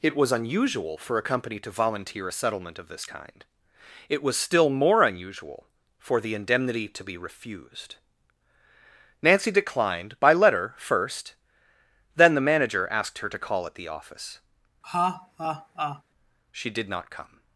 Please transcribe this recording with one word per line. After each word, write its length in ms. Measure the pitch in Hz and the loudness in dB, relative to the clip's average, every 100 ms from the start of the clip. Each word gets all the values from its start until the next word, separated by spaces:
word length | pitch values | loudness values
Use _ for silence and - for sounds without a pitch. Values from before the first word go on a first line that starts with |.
It 140 | 160 | 2
was 160 | 151 127 | 2 2
unusual 640 | 120 117 180 262 - 80 78 | 2 0 0 0 -2 -6 -8
for 200 | - 117 | -4 -2
a 60 | |
company 360 | - 127 120 104 | 0 -4 -4 -10
to 120 | 110 | -8
volunteer 560 | 101 113 104 95 104 92 | 0 0 0 -8 -8 -8
a 60 | |
settlement 480 | - 120 101 87 82 | -2 -2 -2 -8 -14
of 80 | 82 | -16
this 180 | - | -14
kind; 420 | - - 71 _ - _ _ _ - - - | -12 -14 -16 _ -20 _ _ _ -20 -20 -4
it 120 | 147 | 0
was 140 | 139 120 | 0 0
still 320 | - 170 156 | 2 4 4
more 340 | 135 151 220 | 4 4 6
unusual 640 | 135 90 92 95 76 - _ _ _ _ | 4 2 -10 -12 -14 -16 _ _ _ _
for 220 | - 120 | -2 0
the 140 | 110 | 0
indemnity 520 | 107 101 123 127 113 104 | -6 0 0 2 -4 -6
to 160 | - | -10
be 140 | 98 87 | -12 -10
refused. 760 | 87 - 120 95 62 - - - _ _ _ _ _ _ _ _ - - _ _ | -12 -14 -14 -14 -14 -18 -18 -20 _ _ _ _ _ _ _ _ -20 -20 _ _
Nancy 280 | 156 196 233 | 4 4 4
declined, 680 | 196 - 131 104 85 98 - | 0 0 0 0 -2 -8 4
by 140 | 143 | 6
letter, 400 | 165 208 101 101 - | 8 6 4 -4 -10
first; 580 | - 104 131 - - _ _ _ _ _ _ _ _ | -2 0 0 -6 -14 _ _ _ _ _ _ _ _
then 200 | - 170 | 6 6
the 120 | 147 139 | 6 2
manager 400 | 156 123 101 95 | 2 2 0 -2
asked 280 | 107 - - | -2 -4 -8
her 40 | 104 | -10
to 80 | 107 | -8
call 260 | - 98 | -4 -4
at 80 | 85 | -4
the 160 | - 85 | -10 -12
office. 520 | 76 - - - - _ _ _ _ - 175 180 185 - _ 160 156 - - 147 143 _ _ _ _ _ | -12 -14 -16 -16 -18 _ _ _ _ -6 0 0 -2 -16 _ -6 -6 -12 -6 -6 -6 _ _ _ _ _
She 160 | - 117 | -10 -6
did 180 | 107 101 | -4 -4
not 220 | 90 - | -6 -8
come. 320 | - - _ _ | -16 -16 _ _